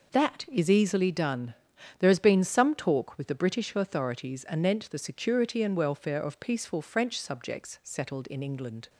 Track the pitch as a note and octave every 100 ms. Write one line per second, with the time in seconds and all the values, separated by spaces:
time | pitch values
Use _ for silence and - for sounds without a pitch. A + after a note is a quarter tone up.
0 | _ C4 D4 - - B3 E3 G3+ G3+ G3
1 | F#3 E3 D3+ B2+ A#2+ - _ _ - -
2 | F#3 F#3 G#3+ F#3+ F3+ - C4+ D4+ - C#3
3 | - - C#3+ C3 F3+ A#3+ G#3+ G3+ G3 D#3
4 | C3 A#2+ C3 C3 - D#3+ F3+ G#3+ - D3
5 | - - - B3 A#3 A#3 G#3 F#3 D3 C#3+
6 | D#3 D3 D3 - - A#3 - E3+ - A3+
7 | A#3+ - - C3+ - - - - - -
8 | C3 C3+ B2+ C#3 C#3 C3+ B2 A2+ -